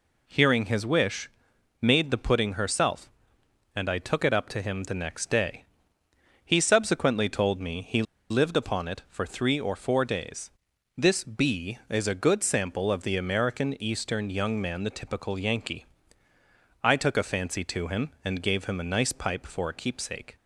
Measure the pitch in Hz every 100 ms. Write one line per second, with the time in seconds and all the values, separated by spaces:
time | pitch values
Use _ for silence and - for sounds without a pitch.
0 | _ _ _ - 143 120 101 110 113 160
1 | 101 - - _ _ _ _ _ 113 147
2 | 151 127 - 120 104 101 101 - 156 -
3 | - _ _ _ _ _ _ - 95 90
4 | - 156 151 110 - 110 101 95 92 95
5 | 82 - - 113 92 - _ _ _ _
6 | _ _ _ _ - 170 - 214 220 -
7 | 139 107 104 - 101 95 90 85 - 117
8 | 110 _ _ 113 156 165 - 92 85 95
9 | - - 92 - 123 143 98 95 - 131
10 | 127 98 - - - _ _ _ _ -
11 | 160 190 - 110 143 92 87 120 - 110
12 | 104 95 147 208 - 113 92 90 98 98
13 | 101 95 92 101 120 - 139 139 110 110
14 | - 110 101 95 104 110 92 87 104 -
15 | - 101 - 95 101 113 - 87 - _
16 | _ _ _ _ _ _ _ _ 113 139
17 | 147 113 - 95 92 - 87 92 85 95
18 | 151 _ 95 92 101 98 - 92 87 98
19 | 127 - - 90 - - 85 - 127 -
20 | - - - -